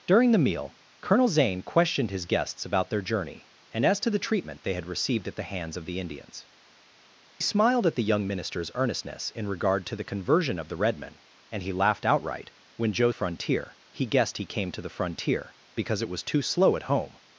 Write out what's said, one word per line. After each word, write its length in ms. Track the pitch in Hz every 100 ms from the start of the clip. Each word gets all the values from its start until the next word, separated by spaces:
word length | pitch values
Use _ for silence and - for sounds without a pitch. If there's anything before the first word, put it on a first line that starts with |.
| -
During 240 | 202 247
the 80 | 220
meal 380 | 123 80 71 - _ _
Colonel 280 | - 220 247
Zane 340 | 151 120 92
questioned 500 | - 165 170 - 110
his 140 | 95
guests 380 | 87 98 73 -
about 260 | 92 95 92
their 120 | 107
journey, 480 | 95 110 78 - - _ _
and 140 | 110
as 140 | 143 202
to 100 | 233
the 100 | 202
treatment 440 | - 214 78 73
they 100 | 104
had 120 | 90
received 420 | 85 87 - 117 95
at 80 |
the 80 | -
hands 340 | 87 98 82 82
of 100 | 82
the 120 | 90
Indians. 480 | 90 71 - - - _ _ _ _ _ _ _ _ _
Smiled 480 | - 202 226 254 185
at 80 |
the 80 | -
young 240 | 104 104 98
minister's 440 | 95 82 92 82
earnestness 560 | - 131 - 73 - -
in 160 | - 104
regard 400 | 92 101 98 92
to 80 |
the 80 | 104
conversion 560 | - 101 92 165 151 87
of 100 | 78
the 80 | 85
redmen, 420 | 107 78 69 - _ _ _
and 120 | 107
he 100 | 90
laughed 320 | 92 101 104 110
outright 440 | 143 76 65 - - _
when 180 | - 113
Joe 180 | 95 120
frontier 680 | - 92 85 - 107 - - _
"he 140 | -
guessed 320 | 123 131 113 -
he 80 |
came 260 | 95 - 92
to 100 | 82
the 80 | 87
frontier 680 | - 90 82 - 90 - - _
because 260 | - - 104
it 80 | 85
was 140 | 90
too 180 | - 147
slow 360 | - - 185 85
at 60 |
home." 340 | - 135 71 - _